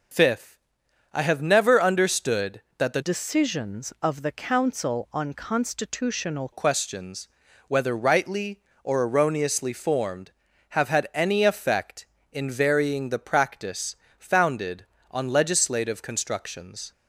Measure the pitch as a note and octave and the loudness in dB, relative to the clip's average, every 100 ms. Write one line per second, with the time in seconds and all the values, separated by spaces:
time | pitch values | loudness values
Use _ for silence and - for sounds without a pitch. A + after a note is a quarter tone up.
0 | _ - D3+ A2 - _ _ _ _ _ | _ 2 4 2 -8 _ _ _ _ _
1 | _ D3 D3+ D3 D#3 G#3 G#3+ A3+ F3+ F#3 | _ -4 -2 0 4 6 8 6 6 4
2 | F#3 - C3+ G#2+ G2 G#2 _ _ B2+ C#3 | 2 0 0 0 -2 -8 _ _ -2 0
3 | D3+ F3 - D4+ C#4 D#3+ G#2+ G2+ - - | -2 -4 0 0 0 -2 -6 -8 -12 -4
4 | D#3+ C#3+ D3 - - B3+ B3+ - C#3 A#2+ | -2 -2 -6 -6 -2 0 0 -2 -4 -4
5 | - D3+ D3 - - A3+ A#3+ - G#3+ - | -4 -6 -6 -8 -4 -2 -2 -6 -10 -6
6 | B3 - F3 D3 C3 - D#3 C3+ - G2 | -4 -4 -6 -6 -8 0 0 0 -4 -8
7 | F#2 F#2+ - _ _ _ _ C3+ C3 A#2+ | -10 -14 -16 _ _ _ _ 0 2 0
8 | B2 E3+ - G3+ G3+ G3 _ _ - C3+ | 4 2 2 -6 -8 -10 _ _ -2 0
9 | A#2+ C3+ D3+ D#3 C#3+ - B2+ A#2 - C#3+ | 2 2 2 2 -2 -2 -4 -4 -2 0
10 | G#2 F#2 F#2+ _ _ _ _ D#3+ C3 D3+ | -2 -6 -16 _ _ _ _ -2 2 0
11 | - D3+ F3+ G3+ G#3 - - G#2 - - | 0 -2 0 4 2 2 0 0 -2 -20
12 | - _ _ C#3+ C#3 B2 C#3+ D3 D3 C#3 | -20 _ _ -8 -6 0 2 4 2 -2
13 | C3 A#2+ - D3+ C3+ - G#2 F2+ - - | -4 -6 0 2 2 -2 -10 -8 -10 -12
14 | _ _ - F#3 E3+ A#2+ F#2 F2+ - _ | _ _ 0 2 2 0 -6 -8 -14 _
15 | _ B2+ C3 C3+ D#3+ F3+ - A#2+ A2+ G#2+ | _ -6 2 2 2 0 0 0 -2 -4
16 | - A#2 - G#2 - - F2+ G#2 - _ | -6 -8 -6 -6 -8 -14 -14 -16 -16 _